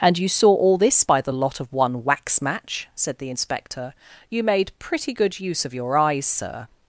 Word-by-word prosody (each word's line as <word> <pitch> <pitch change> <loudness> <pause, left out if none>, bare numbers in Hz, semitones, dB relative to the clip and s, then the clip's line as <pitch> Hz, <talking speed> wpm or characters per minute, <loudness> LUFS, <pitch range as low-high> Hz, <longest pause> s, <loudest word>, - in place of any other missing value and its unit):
"And 175 -1 +5
you 185 +2 -1
saw 205 +3 +6
all 190 -1 +4
this 225 +6 +6
by 135 - +4
the 135 0 -5
lot 135 +1 -3
of 135 -2 -11
one 125 -2 0
wax 140 +1 +1
match," - - -5
said - - -3
the 135 -2 -10
inspector. 125 +1 -6 0.4
"You 230 0 -3
made 195 -3 0
pretty 315 -4 -5
good 205 -4 -1
use 180 -6 -3
of 140 - -10
your 125 +3 -3
eyes, 150 -3 +2
sir." - - -4
150 Hz, 210 wpm, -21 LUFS, 135-195 Hz, 0.4 s, saw